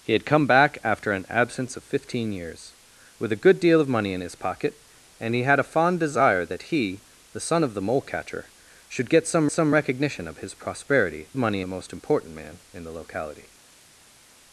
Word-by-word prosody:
He 110 - -2
had 110 - +2
come 150 +1 +4
back 145 +4 +6
after 105 - -1
an 95 -3 -4
absence 120 +2 -1
of - - -14
fifteen 120 -5 -4
years, 85 -5 -12 0.5
with - - -4
a 110 - -3
good 190 -1 +7
deal 170 -2 +6
of 155 - +2
money 110 -7 -1
in 90 - -6
his 90 - -10
pocket, - - -5 0.4
and 115 +1 -3
he 125 - +1
had 140 +1 +5
a - - +3
fond 175 +5 +1
desire 135 - +3
that - - -10
he, 95 +1 -2 0.3
the - - -10
son 165 0 +1
of 125 -8 -2
the 100 - -5
mole 95 - 0
catcher, - - -9 0.4
should 130 -3 -5
get 165 0 +5
some 160 -2 +2
some 160 -2 +2
recognition 140 - 0
of 80 - -13
his - - -12
prosperity 75 0 -1
money 110 -7 -1
the 90 - -7
most 95 -1 -10
important 80 0 -3
man 80 +2 -16
in 90 - -15
the 80 - -13
locality. 85 - -11
120 Hz, 200 wpm, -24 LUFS, 95-150 Hz, 0.5 s, good